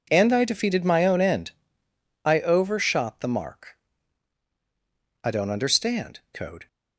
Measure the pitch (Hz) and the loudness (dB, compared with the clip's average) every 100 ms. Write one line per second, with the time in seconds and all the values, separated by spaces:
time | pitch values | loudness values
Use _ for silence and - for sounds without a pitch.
0 | _ 160 226 247 240 226 208 185 180 165 | _ 4 4 2 0 -2 0 0 2 2
1 | 185 180 190 117 82 _ _ _ _ _ | 4 2 2 0 -6 _ _ _ _ _
2 | _ _ 156 156 170 175 185 214 - 160 | _ _ 0 2 2 0 0 -4 -2 -2
3 | 113 _ 123 117 73 - - - _ _ | -4 _ -4 -4 -6 -14 -20 -20 _ _
4 | _ _ _ _ _ _ _ _ _ _ | _ _ _ _ _ _ _ _ _ _
5 | _ _ 120 107 101 104 135 - 226 240 | _ _ -4 -2 -2 -2 0 0 0 -6
6 | - - _ - 78 85 - _ _ | -8 -18 _ -12 -12 -12 -20 _ _